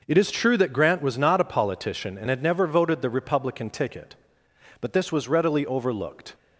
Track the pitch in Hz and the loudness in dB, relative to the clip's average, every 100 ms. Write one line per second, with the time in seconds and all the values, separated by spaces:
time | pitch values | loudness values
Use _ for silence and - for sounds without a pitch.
0 | - 156 202 - 233 233 175 123 156 180 | 4 2 2 0 2 4 2 4 2 2
1 | 143 120 147 185 175 135 104 92 107 90 | -2 2 2 4 2 0 0 -2 -6 -6
2 | 98 98 107 131 156 170 175 160 170 147 | -8 -6 -4 -2 -2 0 2 2 2 0
3 | 127 120 - 143 127 - 110 - 135 - | -2 -4 -2 -2 -2 -6 -10 -4 -6 -6
4 | - - _ _ _ _ - - - 185 | -18 -20 _ _ _ _ -20 -10 -2 -2
5 | 180 156 127 165 165 147 143 131 123 110 | 0 -4 0 0 2 0 -2 -2 -2 -4
6 | 82 - - - _ | -6 -10 -20 -20 _